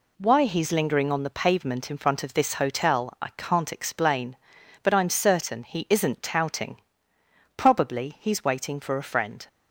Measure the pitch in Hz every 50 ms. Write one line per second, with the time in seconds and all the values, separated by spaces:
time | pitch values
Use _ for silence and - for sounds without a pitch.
0 | _ _ _ _ 190 214 254 294 285 226 170 175 160 - 170 160 156 151 151 143
1 | 139 143 143 139 139 139 _ - - 180 185 180 - 135 123 123 - - 147 143
2 | - 143 139 - - 135 - 156 143 - - - 139 139 - - - 165 143 123
3 | 123 127 - _ - - _ - - - 180 170 160 - - - - - - -
4 | 165 156 143 127 123 123 127 _ _ _ - - - - - _ _ 196 202 196
5 | 185 175 - - - 208 185 165 - - 117 - - - - 165 - _ 202 208
6 | - 147 117 _ - - - - - 156 - - 117 113 117 _ _ _ _ _
7 | _ _ _ _ _ _ _ _ _ _ _ - - 262 254 - 151 - 127 120
8 | 127 143 - _ - 214 208 - _ 139 131 131 - - 143 147 - - 135 135
9 | 139 - - 123 107 107 117 113 - _ _ _ _ _